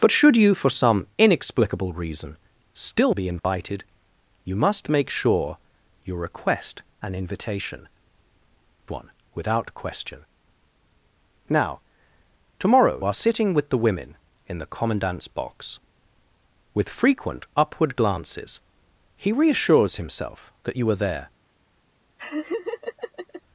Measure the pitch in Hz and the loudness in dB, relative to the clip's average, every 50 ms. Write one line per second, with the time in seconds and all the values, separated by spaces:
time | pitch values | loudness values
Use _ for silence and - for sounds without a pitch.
0 | - 220 - - - 302 233 233 208 202 196 - - 131 - - 131 117 107 98 | 4 4 4 6 6 6 8 8 6 6 4 4 2 0 2 4 4 4 4 4
1 | - _ _ - 214 220 175 - - - - - 110 - - 92 98 90 82 82 | 0 _ _ 4 4 4 4 2 0 -4 0 0 0 0 0 -4 -4 -6 -6 -6
2 | 87 82 78 - - 76 78 _ _ _ _ _ _ _ _ - - - - - | -6 -6 -6 -8 -10 -12 -14 _ _ _ _ _ _ _ _ -6 -6 -2 2 2
3 | 262 269 208 101 92 90 87 82 - 92 95 92 - - 101 98 - _ _ _ | 2 2 2 0 -2 -2 -4 -2 0 0 -2 -2 -4 -6 -8 -8 -8 _ _ _
4 | _ _ _ _ _ _ _ _ _ 92 95 101 135 196 208 - _ - 151 147 | _ _ _ _ _ _ _ _ _ -6 -2 0 0 0 0 -2 _ 0 0 0
5 | 139 - - - - 123 101 87 76 73 90 _ _ _ _ _ _ _ _ _ | 0 -2 -6 0 2 2 2 2 0 -4 -8 _ _ _ _ _ _ _ _ _
6 | _ 92 90 87 85 85 - - - 196 143 - - - - - _ _ _ _ | _ -8 -6 -6 -6 -8 -10 -6 -2 -2 -2 -2 -6 -14 -14 -16 _ _ _ _
7 | - 98 92 92 95 87 101 - - - 104 98 - - - 62 - _ _ _ | -10 -8 -6 -6 -6 -8 -8 -8 -6 -6 -6 -6 -8 -10 -12 -14 -18 _ _ _
8 | _ _ _ _ _ _ _ _ _ _ _ _ _ _ _ _ _ - 82 62 | _ _ _ _ _ _ _ _ _ _ _ _ _ _ _ _ _ -10 -10 -10
9 | 60 - _ _ _ _ _ - - 107 113 117 - - _ - - 90 - - | -10 -16 _ _ _ _ _ -6 -2 0 -2 -2 -2 -4 _ -10 -10 -8 -8 -8
10 | - - - 69 76 _ _ _ _ _ _ _ _ _ _ _ _ _ _ _ | -12 -12 -12 -16 -20 _ _ _ _ _ _ _ _ _ _ _ _ _ _ _
11 | _ _ _ _ _ _ _ _ _ _ 147 156 117 82 67 - _ _ _ _ | _ _ _ _ _ _ _ _ _ _ 0 0 0 0 -6 -12 _ _ _ _
12 | _ _ _ _ _ _ _ _ _ _ _ _ - 196 240 262 214 110 67 64 | _ _ _ _ _ _ _ _ _ _ _ _ 2 4 6 6 6 4 2 0
13 | 95 98 101 - - 226 226 - 220 202 175 151 - _ - 120 110 113 95 82 | -2 -2 -2 0 0 0 2 2 0 2 2 0 0 _ 0 2 2 2 0 0
14 | 64 62 - _ _ _ _ _ _ - 90 85 78 _ - - 120 113 110 101 | -6 -14 -18 _ _ _ _ _ _ -10 -8 -8 -8 _ -6 -4 -2 -2 0 0
15 | - 92 90 85 - - _ - 62 - _ _ - - - - _ _ _ _ | -2 -2 -4 -6 -10 -10 _ -8 -8 -8 _ _ -16 -14 -14 -16 _ _ _ _
16 | _ _ _ _ _ _ _ _ _ _ _ _ _ _ _ 208 196 - - - | _ _ _ _ _ _ _ _ _ _ _ _ _ _ _ -4 -4 -4 -2 2
17 | - 269 269 - - 92 65 62 - _ _ 147 151 - - - 165 139 - - | 2 2 2 2 -4 -8 -8 -8 -14 _ _ 0 0 0 0 -2 -2 -2 2 0
18 | 110 104 95 82 73 - - - - - - - _ _ _ _ _ _ _ _ | 0 0 0 -2 -6 -8 -10 -10 -10 -14 -16 -16 _ _ _ _ _ _ _ _
19 | _ _ _ _ - 202 226 262 311 320 247 - - - 160 135 107 95 - - | _ _ _ _ -4 -2 0 2 2 2 2 2 4 6 6 6 6 4 0 -6
20 | 87 76 - - 78 57 53 - - - _ _ _ - - 123 120 110 104 92 | -8 -8 -8 -8 -8 -8 -10 -16 -20 -20 _ _ _ -6 -4 -2 0 0 0 0
21 | 104 95 85 69 69 - _ _ _ _ _ _ _ _ _ _ _ _ _ _ | 0 -2 -2 -6 -10 -14 _ _ _ _ _ _ _ _ _ _ _ _ _ _
22 | _ _ _ _ - - 302 302 302 - 359 466 - 453 453 - - 466 - - | _ _ _ _ -16 -8 -8 -8 -6 -6 -8 -6 -6 -8 -10 -8 -10 -12 -10 -10
23 | - - _ - 359 _ - 330 _ _ | -14 -14 _ -18 -18 _ -18 -20 _ _